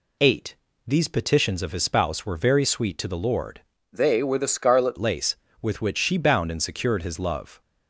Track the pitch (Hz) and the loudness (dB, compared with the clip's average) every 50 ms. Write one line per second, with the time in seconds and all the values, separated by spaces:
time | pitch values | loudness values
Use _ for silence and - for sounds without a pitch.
0 | _ _ _ _ 143 139 101 67 _ - - _ _ _ _ _ _ 113 135 165 | _ _ _ _ 4 4 4 4 _ -16 -20 _ _ _ _ _ _ 0 0 0
1 | 156 - - 123 - - 147 147 - - 95 85 90 82 90 87 - - - 117 | 0 0 -2 -4 0 2 2 2 2 0 -2 -4 -4 -6 -4 -4 -4 0 2 2
2 | 92 80 80 - - 104 90 82 - 120 139 143 139 - - - 120 101 85 - | 0 0 -2 -6 -6 -6 -4 0 2 2 2 2 2 0 -2 -2 -2 -4 -2 -4
3 | - 92 90 85 90 123 120 87 62 53 - - _ _ _ _ _ _ - - | -6 -6 -4 -4 -2 -2 -2 -2 -4 -6 -12 -18 _ _ _ _ _ _ -4 0
4 | 135 151 123 110 139 135 131 131 139 135 - - - 127 123 131 127 127 - 82 | 2 2 2 2 0 0 -2 -2 -2 -2 -4 0 4 4 6 6 4 2 -2 -2
5 | 104 113 90 69 - - - _ _ _ _ _ - 110 101 - 113 101 95 - | -2 -2 -2 -2 -4 -4 -4 _ _ _ _ _ -4 -4 -4 -2 -2 -2 -2 -2
6 | - - 185 185 143 151 135 101 82 82 82 82 - - - - - 123 113 92 | -2 0 -2 2 4 4 4 4 2 -2 -4 -4 -6 -6 -6 -4 -2 0 0 0
7 | 82 92 80 - 90 87 80 65 50 - - _ _ _ _ _ _ | -2 -4 -6 -4 -4 -4 -4 -4 -8 -12 -20 _ _ _ _ _ _